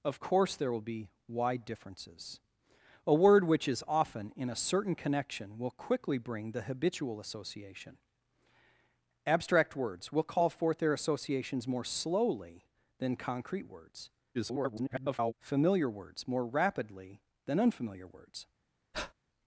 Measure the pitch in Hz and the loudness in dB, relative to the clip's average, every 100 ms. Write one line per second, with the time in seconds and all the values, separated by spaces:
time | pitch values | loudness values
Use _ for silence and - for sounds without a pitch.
0 | 147 131 - 185 185 - 135 117 107 113 | -4 -4 2 4 4 2 -2 -2 -4 -8
1 | 104 _ - 117 120 127 110 113 - 95 | -10 _ -8 -2 0 -2 -6 -10 -12 -16
2 | - 85 - - _ _ _ _ - - | -16 -16 -16 -16 _ _ _ _ -20 -6
3 | - 151 196 202 170 156 - 117 - 156 | 4 8 10 10 8 2 2 -2 0 0
4 | - 113 104 - 127 117 - 185 208 160 | 0 -2 -10 -6 -6 -4 0 0 0 -2
5 | 147 143 - - 101 110 123 - - 247 | 0 0 -2 -10 -10 -6 -8 -8 -2 -2
6 | - 135 117 110 110 117 117 131 165 - | 0 -2 -2 -6 -6 -6 -6 0 0 0
7 | 135 107 98 110 98 107 98 92 92 90 | -6 -6 -8 -10 -12 -12 -14 -16 -18 -20
8 | _ _ _ _ _ _ _ _ _ _ | _ _ _ _ _ _ _ _ _ _
9 | _ _ - 165 - 170 156 147 120 90 | _ _ 2 2 4 4 4 -2 -4 -4
10 | - 143 156 - 170 - 160 156 160 143 | -2 -2 0 2 2 2 -2 2 0 0
11 | - 143 - 135 123 135 117 123 113 - | 0 -2 -2 -4 -2 -4 -2 -4 -4 -6
12 | 160 185 240 123 85 85 _ _ _ _ | -2 0 0 -2 -8 -18 _ _ _ _
13 | 127 123 - 123 - - - 87 80 - | -2 -2 -2 -4 -4 -8 -8 -16 -18 -18
14 | - _ _ 123 107 131 131 107 131 131 | -20 _ _ -6 -4 -2 -4 -2 -4 -2
15 | 135 127 117 - - 139 165 196 135 101 | -4 0 -2 -2 -2 4 4 4 0 -4
16 | 85 - - 127 120 135 190 165 107 95 | -12 -10 -4 -2 0 0 0 -2 -8 -10
17 | 95 107 _ _ - 151 240 - 117 95 | -16 -18 _ _ -2 4 4 2 -8 -8
18 | 92 - - - - _ _ _ _ - | -16 -20 -18 -18 -18 _ _ _ _ -10
19 | - _ _ _ | -10 _ _ _